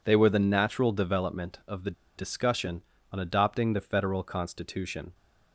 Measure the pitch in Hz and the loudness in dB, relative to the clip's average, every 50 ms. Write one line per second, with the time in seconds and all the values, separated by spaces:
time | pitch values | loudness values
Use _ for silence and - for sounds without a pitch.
0 | _ 110 110 107 110 107 95 104 98 98 101 98 101 110 - - 131 117 104 101 | _ 4 6 8 8 6 6 4 2 4 4 2 0 0 0 0 0 0 2 0
1 | 98 87 98 92 92 90 85 92 87 87 - - _ - 104 95 92 98 87 _ | 0 0 0 0 0 -2 -4 -6 -8 -8 -10 -16 _ -12 -12 -6 -6 -8 -8 _
2 | _ _ _ - - - - - - 123 120 - - 90 85 85 _ _ _ _ | _ _ _ -12 -10 -10 -6 0 0 0 0 0 -4 -6 -8 -8 _ _ _ _
3 | _ _ - 98 90 87 - 101 101 107 - - 117 113 107 101 - _ - 101 | _ _ -6 -6 -4 0 2 2 2 2 2 0 0 0 0 -2 -2 _ 0 0
4 | 98 95 95 95 92 - - 92 87 87 - - 87 - - 95 92 - - 80 | 0 0 -2 -2 -4 -4 -4 -4 -4 -4 -6 -12 -12 -8 -6 -6 -6 -6 -8 -10
5 | 78 85 - _ _ _ _ _ _ _ | -10 -12 -16 _ _ _ _ _ _ _